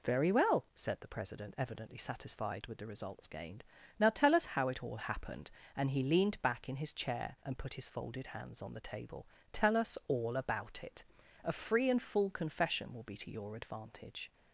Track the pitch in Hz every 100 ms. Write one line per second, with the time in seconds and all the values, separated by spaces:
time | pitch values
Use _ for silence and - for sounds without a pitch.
0 | - 123 165 220 427 - - - - 101
1 | - - 104 110 104 110 127 - 110 120
2 | - 120 123 - 104 104 107 110 110 104
3 | 113 - - 76 82 - - - - -
4 | 214 - 285 330 - - 131 127 120 113
5 | - 107 - - - - - - 139 139
6 | 131 170 202 - 127 120 - 135 151 -
7 | - 120 110 - - 131 135 - - -
8 | 120 123 - - 123 113 101 120 - 110
9 | 120 147 - - _ - 214 226 226 -
10 | - 127 117 127 127 107 101 - - -
11 | - - - - 170 - - 226 262 247
12 | - 208 196 - 160 - 160 - - 123
13 | 113 101 - 107 101 110 - 110 113 -
14 | - - - _ _